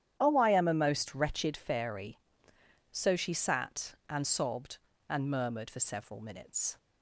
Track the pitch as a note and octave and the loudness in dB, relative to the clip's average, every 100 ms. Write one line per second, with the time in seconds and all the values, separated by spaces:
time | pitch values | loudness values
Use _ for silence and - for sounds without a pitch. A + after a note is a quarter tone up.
0 | _ _ C#4+ D4 A3+ F#3+ E3+ D#3+ D3 D3 | _ _ 4 6 6 6 6 4 2 2
1 | - C3+ D3 - D#3+ D3 - B2 A#2 G2+ | -4 -2 -2 0 -4 -4 -4 -2 -2 -6
2 | G#2 - _ _ - _ _ _ _ - | -8 -14 _ _ -20 _ _ _ _ 0
3 | G3+ F3+ - E3+ - C3+ - - - - | 2 2 0 -2 0 0 -2 -10 -12 -16
4 | - D3 C#3+ - C3+ A#2 C3+ - _ _ | -6 -4 -2 0 -2 -4 -10 -18 _ _
5 | - C#3+ C#3 C#3 A#2+ A2+ A2 C3 - G#2 | -6 -2 0 0 -2 -4 -8 -6 -6 -6
6 | - G#2+ A2 F#3 - - - - _ _ | -10 -14 -12 -14 -8 -6 -6 -8 _ _